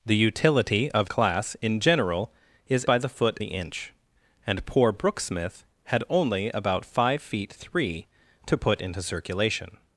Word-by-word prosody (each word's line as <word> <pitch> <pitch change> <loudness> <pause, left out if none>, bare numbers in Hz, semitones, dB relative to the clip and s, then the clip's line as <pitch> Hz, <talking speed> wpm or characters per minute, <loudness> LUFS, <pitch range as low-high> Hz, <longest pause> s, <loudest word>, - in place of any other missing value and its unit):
The 110 -2 +3
utility 115 +2 +3
of 105 -3 +2
class - - 0
in 110 -1 0
general 105 - +3 0.4
is 130 -1 +1
by 120 - +5
the 140 - -3
foot 115 -3 0
the 105 - -4
inch, 90 -6 -7 0.5
and - - -2
poor 120 -5 +4
Brooksmith 95 - -3 0.2
had - - 0
only 100 +3 +1
about 100 -4 -1
five 130 +4 +1
feet 105 -8 -6
three 85 -1 -4 0.4
to - - +1
put - - +1
into 95 +1 -7
circulation. 95 +4 -2
105 Hz, 150 wpm, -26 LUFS, 95-120 Hz, 0.5 s, by